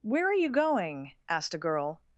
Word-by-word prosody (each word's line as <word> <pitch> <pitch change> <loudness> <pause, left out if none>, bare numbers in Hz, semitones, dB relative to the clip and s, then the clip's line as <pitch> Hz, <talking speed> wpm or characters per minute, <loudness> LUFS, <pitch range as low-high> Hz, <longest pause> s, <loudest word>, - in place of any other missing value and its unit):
Where 295 +12 +2
are 390 - +3
you 355 -6 +3
going?" 225 - 0 0.2
asked 165 +1 -1
a - - -6
girl. 155 -1 -2
170 Hz, 195 wpm, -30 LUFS, -, 0.2 s, are